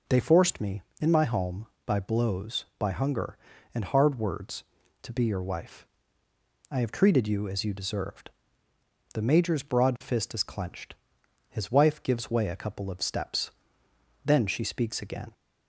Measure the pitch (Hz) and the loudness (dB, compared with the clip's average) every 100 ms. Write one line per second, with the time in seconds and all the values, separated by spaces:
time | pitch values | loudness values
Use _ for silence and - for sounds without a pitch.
0 | _ 127 - 165 175 - 101 98 - _ | _ 0 6 6 6 0 -6 -6 -10 _
1 | 151 165 139 110 90 90 113 _ - 104 | 2 4 2 0 -2 -6 -12 _ -2 -2
2 | 98 113 117 95 104 - - _ 104 87 | 0 0 0 -2 -6 -10 -12 _ -4 -2
3 | 139 123 95 - - - _ 120 98 135 | -2 -2 -4 -8 -20 -20 _ -6 0 4
4 | 147 127 107 - 101 - _ _ _ _ | 4 2 -4 -4 -8 -14 _ _ _ _
5 | - 120 117 98 92 85 113 - _ _ | -8 -2 0 0 -4 -6 -8 -20 _ _
6 | _ _ _ _ _ _ _ 135 117 - | _ _ _ _ _ _ _ -2 -2 4
7 | 202 160 107 101 101 95 107 98 95 104 | 4 4 2 -2 -2 -2 -4 -4 -4 -4
8 | 87 - - _ _ _ _ _ _ _ | -4 -8 -20 _ _ _ _ _ _ _
9 | _ 110 110 160 175 156 - 123 127 123 | _ -4 4 4 4 -2 0 2 2 0
10 | - 117 - 107 - - 90 - - - | -2 -2 -2 -6 -6 -6 -8 -8 -16 -18
11 | _ _ _ _ _ - 98 131 151 - | _ _ _ _ _ -8 2 4 4 2
12 | - 120 - 117 101 85 107 - 98 90 | -2 -2 0 0 0 -4 -8 -6 -8 -6
13 | - 95 78 - - _ _ _ _ _ | -4 -4 -4 -6 -8 _ _ _ _ _
14 | _ _ 139 147 101 - 110 - 117 - | _ _ 0 2 2 -4 -6 -2 -4 -4
15 | 98 95 95 _ _ _ | -8 -10 -10 _ _ _